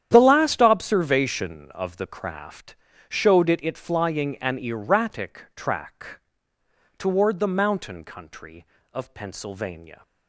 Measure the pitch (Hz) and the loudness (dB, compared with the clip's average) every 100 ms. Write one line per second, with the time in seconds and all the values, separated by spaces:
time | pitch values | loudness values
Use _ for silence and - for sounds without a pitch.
0 | _ 233 254 294 311 - 233 220 - 202 | _ 8 8 6 2 4 4 4 0 -2
1 | 151 135 135 - 90 78 73 80 92 85 | 2 0 0 -4 -6 -8 -16 -8 -8 -6
2 | 95 - 92 78 76 - - - _ _ | -10 -8 -10 -10 -16 -18 -20 -20 _ _
3 | _ - 214 185 170 170 160 156 - 170 | _ 0 6 6 4 0 -2 -8 -4 0
4 | 165 151 143 135 131 127 117 113 104 202 | 0 -2 -4 -4 -4 -4 -6 -6 0 0
5 | 226 - 95 - - - - 90 76 _ | 0 -8 -10 -12 -20 -8 -4 -4 -6 _
6 | - - _ _ _ _ _ _ _ _ | -20 -20 _ _ _ _ _ _ _ _
7 | 190 190 208 180 202 185 208 202 - 87 | -2 2 2 0 -2 0 0 -2 -6 -14
8 | 80 - 80 - 80 82 _ _ _ 127 | -14 -18 -18 -20 -18 -20 _ _ _ -12
9 | 127 - 98 - 104 95 101 82 82 76 | -10 -12 -12 -10 -12 -8 -8 -8 -18 -20
10 | _ _ | _ _